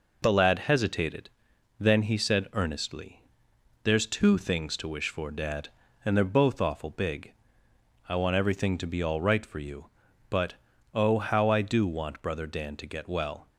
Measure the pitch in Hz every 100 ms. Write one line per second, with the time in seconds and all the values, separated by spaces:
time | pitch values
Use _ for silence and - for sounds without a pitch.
0 | _ _ 113 98 92 90 - 147 107 -
1 | 80 - - _ _ _ _ _ 104 107
2 | 104 107 - 101 95 110 85 73 - 76
3 | 98 - _ _ _ _ _ _ 110 107
4 | - - 208 95 - 85 78 - 82 76
5 | 76 - 76 76 76 73 - _ _ _
6 | 107 101 95 123 139 - 82 73 78 -
7 | 92 73 - _ _ _ _ _ _ _
8 | - 90 90 92 98 92 98 90 87 87
9 | 82 80 92 110 - 78 71 71 - _
10 | _ _ _ 92 87 - _ _ _ 113
11 | 107 110 104 107 107 107 101 117 98 80
12 | 76 - 85 80 78 78 76 73 76 78
13 | 78 87 73 76 -